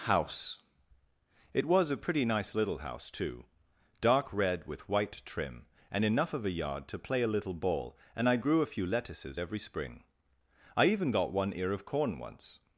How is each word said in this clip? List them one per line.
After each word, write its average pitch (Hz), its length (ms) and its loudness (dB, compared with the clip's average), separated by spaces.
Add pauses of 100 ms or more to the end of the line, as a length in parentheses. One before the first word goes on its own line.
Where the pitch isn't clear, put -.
"House. - 520 0 (960)
It 139 140 0
was 170 240 4
a 139 40 2
pretty 151 300 0
nice 110 300 0
little 98 240 2
house, 65 320 -8
too. 64 340 -4 (560)
Dark 131 320 2
red 92 320 0
with - 240 -8
white 101 360 0
trim, 64 420 -6 (240)
and 104 120 0
enough 117 300 2
of 131 100 -4
a 101 60 0
yard 71 380 -4
to - 100 -8
play 127 240 0
a 120 60 2
little 104 260 0
ball, 78 420 0 (200)
and 120 120 2
I 123 80 6
grew 147 280 4
a - 20 4
few 92 220 -2
lettuces 85 520 -4
every 87 220 -4
spring. 67 460 -6 (720)
I 123 80 6
even 190 260 2
got 92 220 2
one 98 200 2
ear 92 200 0
of 98 120 -4
corn 139 320 0
once. 57 440 -12 (160)